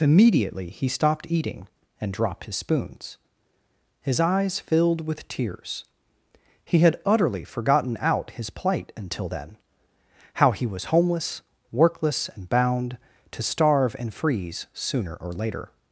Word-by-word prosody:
Immediately 150 - +6
he 120 +8 -3
stopped 150 +4 +1
eating 165 -2 -2 0.3
and 105 -2 -4
dropped 95 - -3
his - - -6
spoons. - - -3 0.8
His 135 0 0
eyes 190 +3 +2
filled 165 0 +2
with 155 -1 -6
tears. 115 -8 -5 0.8
He 170 - +3
had 170 0 +6
utterly 205 0 +2
forgotten 125 -1 +1
out - - 0
his 115 -2 -7
plight 190 - -2
until 95 -5 -6
then, - - -8 0.8
how - - +6
he 125 - -3
was 95 -4 -5
homeless, 170 0 +1 0.3
workless 155 +1 +3
and 95 -4 -14
bound 125 +1 +1 0.3
to - - -7
starve 140 -1 +3
and 115 -3 -6
freeze 100 - -3
sooner 85 -2 -3
or 90 0 -9
later. 110 +4 -5
140 Hz, 135 wpm, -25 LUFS, 110-165 Hz, 0.8 s, Immediately